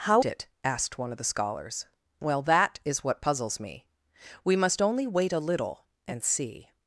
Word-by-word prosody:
How 215 +4 +6
it?" - - -4 0.2
asked 130 0 -1
one 125 -1 -4
of 120 - -8
the - - -11
Scholars." 105 -2 -2 0.3
Well, 145 -2 0
that 165 +3 +5
is 145 -1 -1
what 130 +1 -2
puzzles 125 -8 0
me. - - -13 0.6
We 190 +1 +4
must 185 +1 +3
only 240 +7 +2
wait 185 -4 +1
a 170 - +1
little 170 +2 -3 0.2
and - - -6
see." - - 0
160 Hz, 185 wpm, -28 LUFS, 130-185 Hz, 0.6 s, How